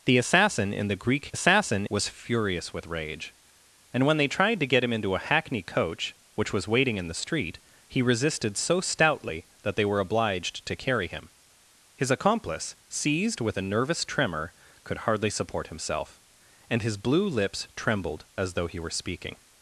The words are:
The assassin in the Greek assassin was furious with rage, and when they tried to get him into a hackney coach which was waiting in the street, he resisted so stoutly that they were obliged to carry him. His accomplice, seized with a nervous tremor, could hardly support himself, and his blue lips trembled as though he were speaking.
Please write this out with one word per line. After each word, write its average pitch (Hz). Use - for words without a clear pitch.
The 127
assassin 123
in 104
the 101
Greek -
assassin 170
was 101
furious 104
with 85
rage, 78
and 127
when 156
they 147
tried 202
to 147
get 127
him 120
into 101
a 90
hackney 143
coach -
which -
was 101
waiting 117
in 87
the 82
street, 104
he 131
resisted 120
so 175
stoutly 120
that 101
they 107
were 101
obliged 98
to 92
carry 113
him. -
His 131
accomplice, 131
seized 170
with 107
a 98
nervous 117
tremor, 85
could -
hardly 107
support -
himself, 78
and 113
his 110
blue 151
lips 107
trembled 85
as 92
though 87
he 85
were 82
speaking. -